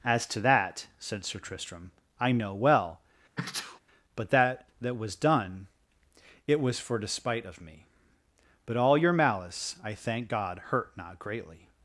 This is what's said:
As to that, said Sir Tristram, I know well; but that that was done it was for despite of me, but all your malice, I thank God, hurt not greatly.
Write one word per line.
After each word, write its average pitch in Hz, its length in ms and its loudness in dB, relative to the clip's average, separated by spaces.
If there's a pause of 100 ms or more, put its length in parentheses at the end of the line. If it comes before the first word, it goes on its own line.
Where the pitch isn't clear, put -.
As 120 240 2
to - 140 -6
that, 110 460 4 (120)
said 104 260 -8
Sir - 140 -8
Tristram, 90 520 -12 (280)
I 123 120 2
know 110 220 0
well; 104 480 2 (1120)
but 110 160 -4
that 127 340 4 (160)
that 123 160 -4
was 107 180 -6
done 98 520 0 (800)
it 147 120 4
was 127 200 0
for 117 200 -4
despite 113 460 -6
of 90 160 -16
me, 78 260 -20 (760)
but 117 120 -2
all 131 200 6
your 170 160 4
malice, 107 720 0
I 107 100 -6
thank 113 360 -4
God, 95 320 -4 (100)
hurt 123 260 -2
not 85 220 -14
greatly. 95 520 -12 (160)